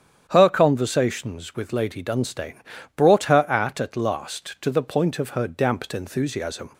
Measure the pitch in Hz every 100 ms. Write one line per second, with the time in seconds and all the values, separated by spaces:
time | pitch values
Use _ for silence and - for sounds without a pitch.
0 | _ _ _ 170 190 - 160 131 123 147
1 | 123 - 110 85 85 - 101 123 110 98
2 | 90 120 120 - 80 - - - - -
3 | 151 202 - 147 147 123 110 - 110 123
4 | 113 78 - - - - 143 139 131 147
5 | 170 139 139 - 113 85 127 117 - 98
6 | 92 127 143 98 82 - -